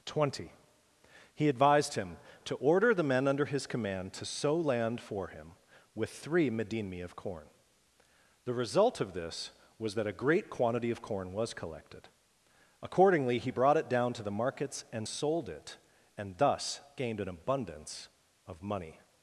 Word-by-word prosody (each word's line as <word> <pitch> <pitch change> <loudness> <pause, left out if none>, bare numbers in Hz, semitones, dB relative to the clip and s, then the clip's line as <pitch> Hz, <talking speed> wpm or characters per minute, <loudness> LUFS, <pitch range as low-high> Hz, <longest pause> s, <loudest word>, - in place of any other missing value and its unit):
Twenty 150 -3 -2 0.8
He 150 - +1
advised 145 0 +5
him 90 -7 -5 0.3
to - - -3
order 195 +9 +6
the 175 - +1
men 130 -2 +2
under 140 +2 +3
his 140 -1 -3
command 95 -6 -4
to - - -9
sow 145 +7 0
land 120 -8 0
for 105 -6 -7
him 80 0 -17 0.4
with - - -4
three 160 -1 +1
medinmi 110 -5 -5
of 90 - -13
corn. - - -10 1.0
The 125 - -2
result 170 - +3
of 95 - -3
this 85 -2 -7 0.3
was 110 -2 -5
that 110 -2 -1
a 105 - -3
great - - +2
quantity 120 -1 0
of 115 0 -5
corn 95 -1 -6
was 115 +2 -3
collected. 80 -8 -13 0.7
Accordingly 160 -11 +5
he 130 +3 -4
brought 135 +4 +5
it 160 - 0
down 120 -1 +2
to 120 - -9
the 105 - -5
markets 135 +7 -3
and 110 -2 -5
sold 150 +9 -2
it, - - -12 0.4
and 100 -3 -10
thus 140 - +2 0.2
gained 115 -6 -4
an 100 - -5
abundance 90 - -5 0.4
of - - -15
money. 100 -6 -7
120 Hz, 160 wpm, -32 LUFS, 100-140 Hz, 1.0 s, order